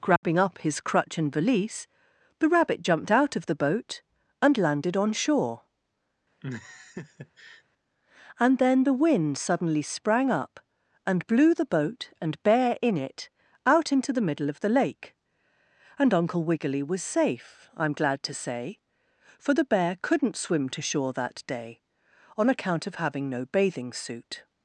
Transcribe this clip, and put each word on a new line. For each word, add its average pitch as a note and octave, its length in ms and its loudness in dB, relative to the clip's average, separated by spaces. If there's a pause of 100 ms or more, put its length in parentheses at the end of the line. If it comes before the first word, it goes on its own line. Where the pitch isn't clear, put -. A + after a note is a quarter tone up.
Grabbing F3 380 2
up F#3+ 180 0
his - 240 -4
crutch - 380 -2
and D3+ 120 0
valise, G3 540 -2 (540)
the D#4+ 100 2
rabbit D#4 340 2
jumped E3 300 0
out C4+ 240 4
of F3+ 120 -6
the E3 80 -2
boat D3+ 460 -4 (400)
and C#4 160 4
landed E3 400 0
on G#3 140 2
shore, F#3 520 -2 (2750)
and B3 180 4
then C4 240 4
the C4 160 2
wind G3+ 400 2
suddenly E3 440 0
sprang A#3+ 500 0
up - 280 -4 (460)
and F#3 220 0
blew D4 260 4
the D#4+ 180 -2
boat D#3+ 380 -2 (100)
and D#3 220 -6
bear A#3+ 400 4
in A3+ 160 0
it - 320 -8 (340)
out D4+ 280 4
into C4+ 200 0
the A#3 140 0
middle D3 240 -2
of D3 100 -10
the G3+ 100 0
lake, A3 440 0 (880)
and C#4 120 4
Uncle E3+ 300 0
Wiggily D3+ 400 -2
was E3+ 220 -6
safe, - 720 -4
I'm D3+ 160 -2
glad C#3 320 -2
to D3 100 -10
say, B2+ 460 -10 (580)
for - 160 0
the D4+ 100 2
bear F3+ 380 2
couldn't C#4+ 340 0
swim C#3+ 340 -2
to D3 120 -10
shore C3+ 300 -2
that B2 340 -8
day A#2 340 -10 (560)
on A3 140 2
account F#3+ 380 -2
of F3+ 80 -10
having C#3 340 -4
no B2+ 160 -6
bathing F3 460 0
suit. - 540 -14 (180)